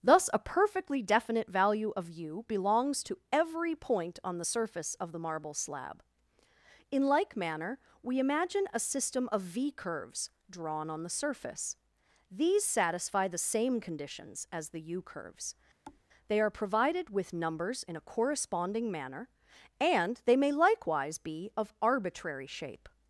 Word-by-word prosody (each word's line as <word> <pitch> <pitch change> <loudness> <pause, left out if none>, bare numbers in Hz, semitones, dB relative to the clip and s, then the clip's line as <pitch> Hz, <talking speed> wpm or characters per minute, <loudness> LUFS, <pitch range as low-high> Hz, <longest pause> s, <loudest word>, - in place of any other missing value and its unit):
Thus 345 +8 +9
a - - +5
perfectly 375 - +1
definite 225 +2 +3
value 210 +2 +3
of 185 -3 -5
u 165 +4 -9
belongs 225 +6 +2
to 385 - -7
every 325 +3 +2
point 180 - -2
on 180 -2 -4
the 170 - -4
surface 200 -6 -1
of 180 -3 -7
the 170 - -8
marble 155 -2 -5
slab. - - -5 0.9
In 275 0 +3
like 295 +2 +4
manner 170 +7 -3 0.2
we 255 +2 -1
imagine 350 +9 +2
a 230 - 0
system 255 0 +1
of 215 -2 +2
v 245 +11 -3
curves - - -5 0.2
drawn 160 -3 -5
on 155 +1 -6
the 175 - -8
surface. 290 +7 -3 0.6
These 380 +6 +4
satisfy 190 - +2
the 175 -2 -8
same 230 +5 +2
conditions 155 -6 -8
as 160 -2 -6
the 165 -2 -10
u 170 +3 -6
curves, - - -9 0.7
they 210 0 +3
are 215 -1 +4
provided 235 - +1
with 195 -3 -3
numbers 170 +8 -2
in 170 -2 -10
a 155 - -9
corresponding 225 -4 -1
manner, 140 - -8 0.5
and 245 -9 +4
they 240 0 +9
may 280 +2 +5
likewise 170 - +4
be 165 +7 -9
of 215 -1 -2
arbitrary 180 - 0
shape. - - -10
215 Hz, 150 wpm, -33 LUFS, 170-270 Hz, 0.9 s, Thus